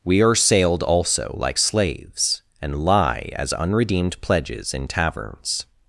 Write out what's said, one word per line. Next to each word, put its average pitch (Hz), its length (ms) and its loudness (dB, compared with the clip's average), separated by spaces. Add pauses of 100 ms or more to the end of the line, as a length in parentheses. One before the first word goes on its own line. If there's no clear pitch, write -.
We 92 180 4
are 117 140 4
sailed 90 480 4
also - 540 0
like 65 220 -2
slaves, - 840 -2 (200)
and 73 220 -4
lie 85 500 2
as 67 200 -4
unredeemed 92 680 0
pledges 71 520 -2
in 67 140 -6
taverns. - 760 -4 (220)